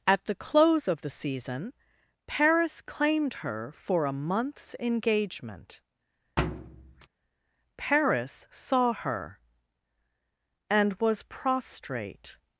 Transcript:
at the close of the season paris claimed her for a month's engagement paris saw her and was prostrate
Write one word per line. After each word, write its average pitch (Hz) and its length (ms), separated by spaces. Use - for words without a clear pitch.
at 196 180
the 202 100
close 311 520
of 170 140
the 147 80
season 135 640
paris 320 540
claimed 302 640
her 113 260
for 170 340
a 139 80
month's 185 680
engagement 214 1000
paris 214 760
saw 247 440
her 98 460
and 208 240
was 220 300
prostrate - 1120